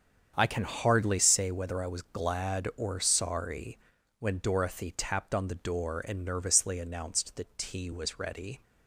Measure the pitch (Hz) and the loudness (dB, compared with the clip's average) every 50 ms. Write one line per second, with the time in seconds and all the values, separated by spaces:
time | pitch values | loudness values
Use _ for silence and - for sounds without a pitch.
0 | _ _ _ _ _ _ - - 110 - - 117 95 - - - - 117 117 113 | _ _ _ _ _ _ 2 2 2 2 2 -2 -2 -2 -4 2 6 6 6 6
1 | 107 104 98 92 - - - - 95 92 92 92 92 90 90 92 92 90 90 90 | 6 4 4 6 6 6 6 4 2 -2 -2 -2 -2 -2 -2 -4 -4 -4 -6 -6
2 | - _ - 101 85 87 87 90 92 95 95 95 92 101 - - 117 101 95 92 | -8 _ -6 0 0 0 2 2 0 0 0 0 -2 -4 -4 -4 -4 -4 -2 0
3 | - - - - 92 85 87 85 87 92 76 - - - - _ _ _ _ _ | 2 4 4 4 2 0 -2 -2 -2 -4 -6 -6 -8 -10 -12 _ _ _ _ _
4 | _ _ _ _ 117 104 95 90 - 110 95 95 92 87 - - 101 85 - - | _ _ _ _ 0 0 0 2 0 2 2 4 2 0 -2 -6 -8 -6 -4 -4
5 | - - 101 98 - _ - 101 95 92 90 87 _ 90 87 87 85 82 80 82 | -2 0 -2 -2 0 _ -2 0 0 -2 -4 -4 _ -2 -2 0 0 -2 -4 -4
6 | - - 104 92 90 90 90 90 87 95 - - - 98 92 87 85 85 85 85 | -4 -4 -6 -4 -4 -4 -4 -2 0 4 4 4 4 2 -4 -4 -6 -6 -6 -6
7 | 82 80 - - - - - - 87 _ _ - - - - 95 90 87 82 87 | -8 -2 -2 -4 -4 -4 -8 -10 -10 _ _ -10 -10 -6 -6 -6 -6 -6 -6 -6
8 | 80 - - - 92 87 - 87 90 101 120 - _ _ _ _ _ | -6 -6 -6 -6 -8 -8 -6 -8 -10 -10 -10 -12 _ _ _ _ _